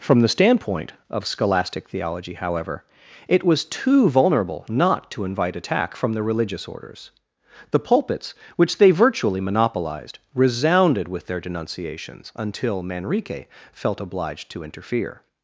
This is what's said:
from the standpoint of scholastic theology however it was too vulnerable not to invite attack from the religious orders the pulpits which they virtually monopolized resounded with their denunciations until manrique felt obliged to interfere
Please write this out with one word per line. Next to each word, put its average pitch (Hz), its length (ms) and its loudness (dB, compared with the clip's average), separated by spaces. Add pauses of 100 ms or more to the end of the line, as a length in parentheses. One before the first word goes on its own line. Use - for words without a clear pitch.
from 120 200 6
the 113 60 6
standpoint 185 640 2 (180)
of 101 160 -4
scholastic 92 600 0
theology 87 460 -6
however 87 500 -6 (440)
it 180 160 2
was 165 200 4
too 262 460 2
vulnerable 123 580 2
not 147 440 0
to 104 140 -6
invite 92 300 -2
attack 87 400 -4
from 113 180 -2
the 110 100 -2
religious 110 440 -2
orders - 440 -16 (580)
the - 160 2
pulpits - 480 0 (220)
which 170 220 2
they 196 140 8
virtually 151 500 2
monopolized 95 760 -2 (160)
resounded 131 760 2
with 90 160 -6
their 90 160 -4
denunciations 85 960 -10
until 104 460 -4
manrique 90 680 -6 (260)
felt 104 260 -4
obliged 87 520 -8
to 85 120 -10
interfere 90 580 -8 (220)